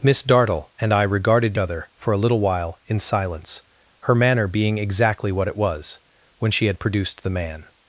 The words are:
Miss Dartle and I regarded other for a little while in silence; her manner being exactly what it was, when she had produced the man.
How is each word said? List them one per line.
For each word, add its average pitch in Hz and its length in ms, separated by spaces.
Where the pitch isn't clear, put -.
Miss 135 200
Dartle 120 560
and 110 120
I 104 120
regarded 104 560
other 87 400
for - 160
a 101 60
little 117 220
while 90 380
in 107 120
silence; 90 640
her - 140
manner 120 320
being 107 300
exactly 104 560
what 95 160
it - 80
was, 87 440
when 113 120
she - 160
had 98 120
produced 101 440
the 95 80
man. 80 340